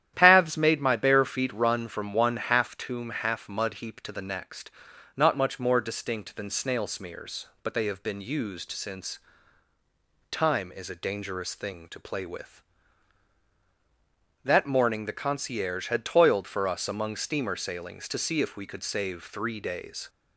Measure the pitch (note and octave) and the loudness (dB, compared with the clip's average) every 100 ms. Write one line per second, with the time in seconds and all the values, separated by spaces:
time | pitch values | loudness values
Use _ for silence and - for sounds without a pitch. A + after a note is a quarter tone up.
0 | _ - F3+ F#3+ E3 D#3 D#3 D3+ C#3 A#2 | _ 8 10 10 8 2 4 4 2 4
1 | C3+ C3+ C3 - B2+ G2+ A#2 A#2 A2+ - | 6 6 4 0 -2 2 2 2 -2 -6
2 | G#2 G#2 A#2 A#2+ - B2 A#2+ - - B2 | -2 2 2 0 2 2 2 -6 -6 -6
3 | A#2 A2 A2 A2+ - G2+ A2 G2+ A#2 - | -4 -4 -2 -4 -4 -2 -2 -2 -10 -10
4 | - G2+ F#2+ F#2 - - - - - - | -10 -8 -6 -6 -8 -16 -16 -20 -20 -20
5 | - - D#3 C3+ C3+ - B2 B2 A2 - | -16 2 2 4 -2 0 2 2 2 -6
6 | - A2+ G2 - G#2 - C3+ B2+ G2+ - | -6 -6 -6 -10 -6 -4 -2 -2 -4 -6
7 | F2+ E2+ - - - _ - A#2+ G#2+ F#2+ | -8 -10 -12 -12 -14 _ -4 -2 -2 -2
8 | A2 G2+ G2 D3+ A2 F2+ - - G#2 F#2+ | -6 -6 -4 -4 -4 -6 -10 -10 -8 -8
9 | - - _ _ _ _ _ _ _ _ | -10 -12 _ _ _ _ _ _ _ _
10 | _ _ _ - D#3+ B2 F2+ F#2+ F#2 F2 | _ _ _ 0 0 0 -4 -10 -10 -6
11 | F#2+ G#2 G2+ F#2 F2 - G#2 F2 E2+ - | -4 -4 -6 -6 -6 -8 -10 -10 -14 -16
12 | - G2 F2+ F2 - - _ _ _ _ | -8 -6 -6 -10 -12 -20 _ _ _ _
13 | _ _ _ _ _ _ _ _ _ _ | _ _ _ _ _ _ _ _ _ _
14 | _ _ _ _ B2+ E3 D3 C3 A#2+ A2 | _ _ _ _ 2 2 4 2 4 2
15 | G#2+ - C#3+ C#3+ - A#2 F#2 F2+ - A#2+ | -6 -4 -4 -4 -4 -4 -2 -4 -2 -2
16 | - E3+ E3 G#2 - G2+ F#2+ F2 - G2+ | 4 8 8 6 0 -2 0 -2 -4 -4
17 | G#2+ G#2 - D3+ A2+ F2+ - F2 F2+ F#2+ | -4 -4 -4 -2 -2 -4 -6 -6 -8 -12
18 | - B2 - D#3+ A2+ - G2 F#2+ - G#2+ | -8 -6 -2 0 -2 -4 -10 -8 -6 -4
19 | G2 F2 - G#2 A2+ A2 F#2 F2+ - - | -4 -6 -10 -6 -6 -4 -6 -6 -10 -14
20 | - _ _ | -16 _ _